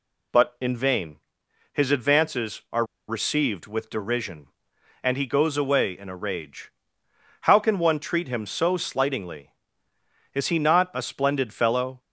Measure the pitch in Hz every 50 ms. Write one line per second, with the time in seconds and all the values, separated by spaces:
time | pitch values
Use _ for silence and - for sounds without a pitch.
0 | _ _ _ _ _ _ - 120 123 - _ _ 131 123 127 117 127 135 131 107
1 | 87 80 73 _ _ _ _ _ _ _ _ _ _ _ _ - 143 127 143 127
2 | 113 139 143 151 165 151 - 123 113 107 - - _ _ - 117 117 - _ _
3 | _ - 92 - - - - 151 147 123 104 87 - 107 107 110 110 _ - 110
4 | 98 104 120 120 - 104 87 76 73 _ _ _ _ _ _ _ _ _ _ _
5 | - 127 127 131 143 120 143 139 156 160 135 147 143 131 139 131 120 98 90 -
6 | 98 95 92 90 101 101 95 85 80 71 - - - - _ _ _ _ _ _
7 | _ _ _ _ _ _ _ _ - - 190 208 - 226 208 185 170 165 156 147
8 | - - - 170 175 135 123 113 107 - - - 165 180 185 175 - - - 127
9 | 131 147 139 110 92 87 80 73 71 _ _ _ _ _ _ _ _ _ _ _
10 | _ _ _ _ _ _ _ 139 135 - 175 160 147 151 165 180 185 - - 127
11 | 120 - - - 135 139 147 139 131 107 - - 120 113 120 127 127 131 131 131
12 | _ _